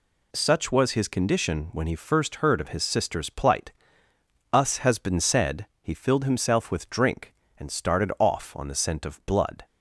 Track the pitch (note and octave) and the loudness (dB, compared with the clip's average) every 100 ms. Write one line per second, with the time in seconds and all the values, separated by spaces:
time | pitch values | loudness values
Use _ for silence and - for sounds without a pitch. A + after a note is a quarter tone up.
0 | _ _ _ - - D#3+ - B2+ C3 A#2 | _ _ _ -4 2 2 2 2 2 0
1 | G2+ - F#2+ F#3 - D#2 D#2+ E2 D#2+ E2+ | -2 0 0 0 0 -2 -4 -4 -4 -4
2 | - D#3 D3+ - D#3 G2 - D#3+ - A#2+ | 0 -2 -2 -2 0 0 -2 -6 -2 -2
3 | - E2 - - C3+ - - _ _ _ | -2 -6 -8 0 2 2 -4 _ _ _
4 | _ _ _ _ _ B2+ C3+ - B2+ A2 | _ _ _ _ _ 2 2 2 2 2
5 | G2 F2+ - C3 D2+ D2+ G2+ _ - D#2+ | 0 0 2 2 0 -4 -12 _ -8 -4
6 | - C3+ C3+ B2 - A#2 - F2+ - - | 0 2 2 0 2 0 0 -6 -4 0
7 | B2+ - - _ _ _ D2 - F2+ F2+ | 0 0 -14 _ _ _ -10 -4 0 2
8 | G2+ - G#2+ - - - C#2+ C#2 - D#2 | 0 2 2 2 -10 -10 -8 -4 -2 -4
9 | - - - G2 A1 G1+ - _ | -6 -10 -2 0 0 -6 -20 _